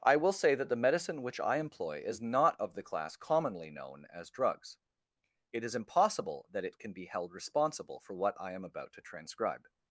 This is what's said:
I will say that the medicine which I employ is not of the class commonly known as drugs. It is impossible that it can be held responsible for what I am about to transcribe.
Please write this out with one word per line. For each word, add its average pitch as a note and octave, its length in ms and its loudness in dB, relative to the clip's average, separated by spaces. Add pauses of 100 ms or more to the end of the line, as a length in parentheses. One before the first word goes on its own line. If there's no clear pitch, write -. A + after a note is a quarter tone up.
I C3+ 120 8
will E3 180 4
say D3+ 220 6
that C3 140 -4
the A#2+ 60 2
medicine C#3+ 460 2
which B2 180 -6
I A#2 180 2
employ F2 440 -4
is G#2 180 -4
not B2+ 400 4
of G2+ 140 -2
the G2+ 80 -8
class D#2+ 340 -6
commonly A#2 540 0
known C#2+ 420 -12
as E2+ 200 -12
drugs. - 480 0 (720)
It A#2 120 -4
is A#2 120 -6
impossible A2 760 0
that F#2+ 160 -4
it - 140 -6
can G#2+ 120 -10
be F2+ 140 -10
held F2 260 -6
responsible D3 680 -2
for - 140 -14
what G2 260 0
I F#2 140 -6
am F#2+ 100 -8
about D#2 300 -12
to - 80 -18
transcribe. D#2+ 680 -6 (240)